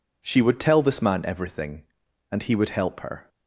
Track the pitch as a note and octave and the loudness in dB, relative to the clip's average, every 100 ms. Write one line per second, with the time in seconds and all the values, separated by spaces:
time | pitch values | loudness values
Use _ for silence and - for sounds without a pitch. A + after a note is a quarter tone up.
0 | _ _ - C3 A#2 B2 D#3 D#3 C#3 C3 | _ _ 0 2 4 2 2 4 4 2
1 | G#2+ F#2 F2+ F2+ F2 - D2+ D2+ _ _ | 0 0 -4 -6 -6 -6 -8 -10 _ _
2 | _ _ _ G#2 - G#2+ G#2+ - F#2 - | _ _ _ -6 -2 0 0 0 -4 -4
3 | - - _ _ | -12 -14 _ _